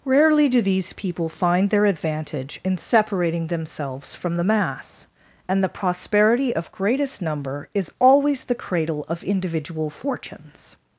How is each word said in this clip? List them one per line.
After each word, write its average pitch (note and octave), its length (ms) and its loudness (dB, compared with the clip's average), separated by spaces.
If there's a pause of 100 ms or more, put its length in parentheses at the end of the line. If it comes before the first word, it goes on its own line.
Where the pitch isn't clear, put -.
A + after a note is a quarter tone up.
"Rarely D4+ 460 4
do B3 120 4
these F#3+ 320 0
people E3+ 360 -4
find F3+ 400 2
their G#3 160 4
advantage D#3 760 -4
in F#3+ 140 0
separating F3 720 2
themselves D3+ 680 -6
from E3+ 220 -2
the F3 60 0
mass, F3+ 640 -2 (420)
and F#3+ 140 2
the F#3 60 0
prosperity G#3+ 840 0
of - 180 -4
greatest C4 480 -2
number D3 540 -4
is G3 240 -2
always C#4 460 4
the B3 100 -2
cradle D#3+ 540 -2
of E3+ 140 -2
individual D#3+ 680 -2
fortunes." - 840 -10 (240)